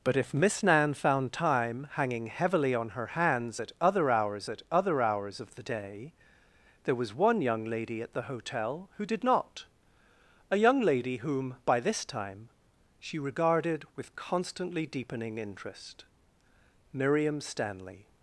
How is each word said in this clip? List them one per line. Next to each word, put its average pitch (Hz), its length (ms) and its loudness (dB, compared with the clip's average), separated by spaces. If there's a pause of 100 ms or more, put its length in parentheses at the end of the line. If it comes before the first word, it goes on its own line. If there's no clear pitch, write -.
But 135 140 2
if 127 160 -2
Miss 170 300 2
Nan 151 320 6
found 135 360 2
time 131 600 0
hanging 123 360 -2
heavily 160 460 2
on 117 160 0
her 113 180 -6
hands 123 540 0
at 113 220 -8
other 170 300 4
hours 104 380 0
at 110 220 -8
other 170 300 2
hours 104 380 0
of 104 160 -12
the 120 80 -14
day, 104 500 -8 (720)
there 135 100 2
was 117 180 -4
one 202 300 2
young 113 220 0
lady 113 360 -4
at - 120 -10
the 120 100 -4
hotel 127 760 -6
who 208 80 -4
did 220 180 -4
not, - 420 0 (840)
a 196 80 2
young 247 240 6
lady 127 360 2
whom, 135 480 -4
by 123 140 6
this 160 260 -2
time, 104 440 -8 (500)
she - 200 -8
regarded 160 680 0 (100)
with - 200 -12
constantly 175 720 -4
deepening 113 500 -6
interest, - 680 -12 (880)
Miriam 147 480 2
Stanley. 95 680 -8 (140)